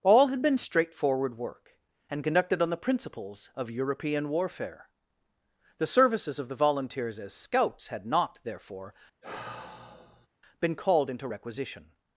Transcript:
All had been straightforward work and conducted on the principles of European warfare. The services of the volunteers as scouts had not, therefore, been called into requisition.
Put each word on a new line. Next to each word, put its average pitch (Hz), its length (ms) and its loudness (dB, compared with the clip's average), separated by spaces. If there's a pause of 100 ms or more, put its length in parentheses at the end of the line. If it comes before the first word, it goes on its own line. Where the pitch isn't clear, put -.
All 233 240 8
had 254 140 -2
been 277 160 4
straightforward 135 840 2
work - 420 -12 (300)
and 147 140 -6
conducted 175 380 2
on 170 80 2
the 170 80 -2
principles 117 760 -4
of 120 160 -6
European 143 580 -4
warfare. 147 600 -6 (880)
The 160 80 0
services 220 520 2
of 123 100 -6
the 131 60 -6
volunteers 131 640 0
as 101 140 -6
scouts - 540 0
had 104 180 -8
not, 147 380 -2
therefore, 95 500 -12 (1700)
been 165 160 0
called 156 320 2
into 127 200 -8
requisition. 110 640 -8 (260)